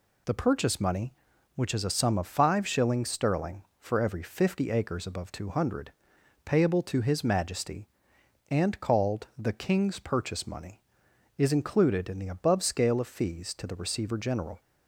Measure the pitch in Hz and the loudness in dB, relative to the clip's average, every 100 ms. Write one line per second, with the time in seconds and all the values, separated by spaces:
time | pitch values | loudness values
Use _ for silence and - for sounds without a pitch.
0 | _ _ - 113 247 269 117 - 95 92 | _ _ -4 0 2 2 2 2 0 0
1 | 123 _ _ _ _ - 120 113 98 - | -4 _ _ _ _ -4 -2 0 -2 0
2 | 120 101 90 - 147 196 190 - 120 123 | 2 0 0 2 4 4 0 2 2 2
3 | 117 - 113 87 82 98 - _ - 110 | -2 0 0 0 -2 -10 -16 _ -2 2
4 | 113 90 - - 185 - - 113 104 87 | 2 -2 -10 0 0 0 0 0 0 -4
5 | 95 90 87 - 104 143 156 73 - _ | -6 -8 -8 -8 -4 -2 -2 -2 -10 _
6 | _ _ _ _ - 151 170 175 - 131 | _ _ _ _ 0 2 4 2 0 0
7 | 117 147 123 98 85 90 - 85 104 _ | 0 0 2 2 2 -6 -8 -10 -14 _
8 | _ _ _ _ _ 143 190 - - 113 | _ _ _ _ _ 0 0 0 2 4
9 | 101 107 - - 113 - - 190 196 - | 2 -2 -8 -4 -4 -4 0 2 0 -4
10 | - 127 - - - 78 92 - _ _ | -2 -2 -2 -8 -8 -10 -12 -18 _ _
11 | _ _ _ - 139 147 143 214 160 95 | _ _ _ -2 2 2 2 4 4 4
12 | 95 95 95 90 160 190 - - 120 120 | -2 -6 -6 0 2 2 0 2 2 2
13 | 123 - 101 82 87 - 101 92 92 - | -2 -2 -2 -2 -10 -10 -8 -6 -6 -4
14 | 104 113 123 120 82 95 _ _ | -2 -2 -2 -2 -4 -10 _ _